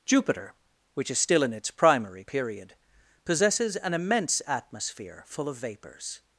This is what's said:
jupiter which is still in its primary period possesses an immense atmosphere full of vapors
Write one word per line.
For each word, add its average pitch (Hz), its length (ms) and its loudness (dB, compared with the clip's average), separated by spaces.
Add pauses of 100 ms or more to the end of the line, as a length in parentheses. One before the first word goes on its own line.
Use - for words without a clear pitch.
jupiter 151 500 0 (380)
which 139 180 -4
is 123 80 0
still 160 240 4
in 120 100 -2
its - 180 -8
primary 110 520 4
period 107 520 -6 (500)
possesses 202 520 2
an 185 180 -2
immense 185 520 0
atmosphere 110 800 -8
full 147 220 -6
of 135 100 -8
vapors - 640 -12 (180)